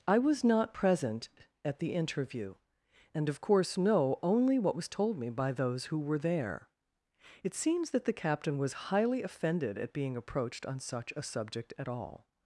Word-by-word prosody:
I 195 Hz, +4 st, +7 dB
was 285 Hz, +2 st, +4 dB
not 225 Hz, -1 st, +5 dB
present 140 Hz, -, +1 dB, 0.3 s
at 145 Hz, -2 st, -3 dB
the 165 Hz, -3 st, -2 dB
interview, 130 Hz, -, -3 dB, 0.6 s
and 150 Hz, -1 st, 0 dB
of 140 Hz, -1 st, -4 dB
course 195 Hz, -3 st, +4 dB
know 185 Hz, -8 st, +4 dB
only 245 Hz, +9 st, +5 dB
what 255 Hz, -, +2 dB
was 170 Hz, -, -4 dB
told 210 Hz, +2 st, 0 dB
me 115 Hz, -, -5 dB
by 135 Hz, +3 st, -1 dB
those 125 Hz, 0 st, -1 dB
who 155 Hz, +2 st, -2 dB
were 150 Hz, +1 st, 0 dB
there. 170 Hz, +3 st, -2 dB, 0.7 s
It -, -, -3 dB
seems 325 Hz, 0 st, +1 dB
that 255 Hz, -2 st, +1 dB
the 230 Hz, -, +2 dB
captain 155 Hz, -4 st, -1 dB
was 140 Hz, -2 st, -3 dB
highly 230 Hz, +6 st, +3 dB
offended 165 Hz, -, -2 dB
at 120 Hz, -, -6 dB
being 135 Hz, -4 st, -3 dB
approached 120 Hz, +1 st, -4 dB
on 135 Hz, 0 st, -6 dB
such 120 Hz, -3 st, -6 dB
a 150 Hz, -, -6 dB
subject 115 Hz, -1 st, -6 dB
at 140 Hz, -, -7 dB
all. 120 Hz, -2 st, -8 dB
155 Hz, 185 wpm, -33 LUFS, 130-200 Hz, 0.7 s, I